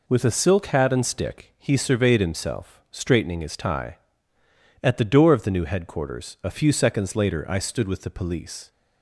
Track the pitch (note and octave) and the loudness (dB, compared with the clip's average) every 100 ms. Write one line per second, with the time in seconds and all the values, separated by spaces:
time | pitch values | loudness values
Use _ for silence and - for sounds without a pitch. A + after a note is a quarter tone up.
0 | _ B2 B2+ - F3 G3 - C#3 C3 B2+ | _ 2 2 2 2 2 2 0 2 0
1 | B2 - C2+ - - _ - C#3 - B2 | -2 -4 -6 -8 -20 _ -2 0 2 2
2 | B2 A#2 F2 D#2+ D#2 A1 - _ _ - | 4 4 2 -2 -6 -8 -12 _ _ -12
3 | - A#2+ D#2 E2+ D#2 - G2+ C#2+ A#1 - | 2 2 2 -6 -8 -6 -4 -4 -6 -14
4 | _ _ _ _ _ _ _ _ C3 - | _ _ _ _ _ _ _ _ -2 0
5 | A2 C#3 E3 C3+ G#2+ F#2 E2 F#2+ E2+ F2 | 4 6 6 4 2 -2 -2 -6 -6 -8
6 | C#2+ B1 - - F#2+ - D3+ C3+ A#2+ A2 | -6 -8 -12 -10 -10 -2 0 2 0 0
7 | F#2+ G#2+ G2+ D#2+ - F#2 - - F#2+ F#2 | -4 -2 -2 -2 -4 -4 -4 -4 -4 -4
8 | F2+ - F2 E2+ - - - _ _ _ | -8 -8 -6 -6 -8 -18 -18 _ _ _